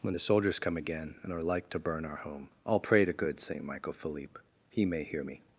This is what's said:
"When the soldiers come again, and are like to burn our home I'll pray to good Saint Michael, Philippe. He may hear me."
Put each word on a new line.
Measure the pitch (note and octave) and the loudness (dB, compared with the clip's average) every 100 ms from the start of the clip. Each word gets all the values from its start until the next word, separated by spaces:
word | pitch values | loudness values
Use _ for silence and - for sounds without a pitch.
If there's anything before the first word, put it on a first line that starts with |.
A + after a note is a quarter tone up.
"When | G#2+ | -2
the | E2+ | -2
soldiers | - G#2+ G2 - | 4 4 4 0
come | F2 E2 | -2 -2
again, | D#2 D#2+ D#2 D#2+ | -4 -6 -6 -10
and | F#2+ | -6
are | E2+ | -2
like | E2 F2 - | 0 0 -2
to | E2+ | -4
burn | E2+ D#2+ | -2 -4
our | D#2 D2 | -4 -8
home | - D2 C#2 _ - | -10 -10 -14 _ 0
I'll | G#2 | 0
pray | - G#2+ | 6 6
to | F#2 | 6
good | E2+ D#2+ - | 2 -2 -2
Saint | - D#2 | -6 -6
Michael, | C#2+ C#2+ - | -6 -8 -8
Philippe. | - D#2+ D2 C#2 - _ _ _ | -6 -6 -6 -10 -18 _ _ _
He | - | 0
may | G2 E2 | 2 0
hear | D2 D#2 | -4 -6
me." | C2 - _ | -6 -10 _